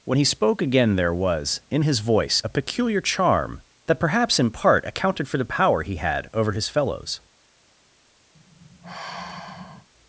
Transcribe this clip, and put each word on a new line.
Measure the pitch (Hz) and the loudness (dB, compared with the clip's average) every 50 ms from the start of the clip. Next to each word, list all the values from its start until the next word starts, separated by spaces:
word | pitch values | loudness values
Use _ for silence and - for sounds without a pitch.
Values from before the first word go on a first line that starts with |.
| _ | _
When | - 131 | 0 2
he | 139 143 | 2 2
spoke | - - - 214 214 220 - | 2 0 2 2 0 2 0
again | 190 135 123 131 120 110 101 | 0 2 4 4 4 4 4
there | 92 87 87 85 | 2 2 0 0
was | 87 95 92 85 78 73 71 - - _ _ | 0 0 0 0 0 -2 -6 -6 -8 _ _
in | 117 151 | -2 0
his | 151 156 139 110 | 2 2 0 0
voice | 104 117 113 101 78 69 - - | 0 2 2 2 2 2 -2 -2
a | - - | -2 -2
peculiar | - 147 139 - - - 247 233 214 190 | -4 -4 -4 -2 -4 -2 -2 0 -2 -2
charm | - - - - 185 160 110 82 67 57 58 58 - _ _ _ _ | -2 -2 -2 2 2 4 4 2 0 -4 -8 -12 -16 _ _ _ _
that | - 110 - | -2 0 2
perhaps | - 156 165 233 240 113 - - | 2 0 2 0 0 2 2 2
in | 131 113 | 2 2
part | 113 - - 190 127 90 - | 0 2 4 4 4 4 2
accounted | - - - - 190 185 - 151 - | -2 -6 -2 -2 -2 0 -2 -4 -4
for | - 139 | -2 -4
the | 123 | -2
power | - - - 190 175 113 82 78 | -4 0 2 2 4 2 2 0
he | 101 98 | -4 -6
had | 80 90 82 73 69 67 - - | -2 -2 -2 -2 -2 -6 -4 -2
over | 110 110 107 | 0 0 0
his | 98 110 107 - | 0 -2 -4 -2
fellows. | - 147 143 110 78 50 - - - - _ _ _ _ _ _ _ _ _ _ _ _ _ _ _ _ _ _ _ _ _ _ _ - _ _ _ _ - - - - - 175 175 - - - 175 - - - - - - - - - - - - - - _ _ _ _ | -2 0 0 0 -4 -6 -8 -10 -10 -10 _ _ _ _ _ _ _ _ _ _ _ _ _ _ _ _ _ _ _ _ _ _ _ -20 _ _ _ _ -20 -20 -20 -20 -20 -18 -16 -16 -14 -14 -12 -12 -12 -14 -14 -16 -16 -16 -16 -16 -18 -18 -20 -20 -20 _ _ _ _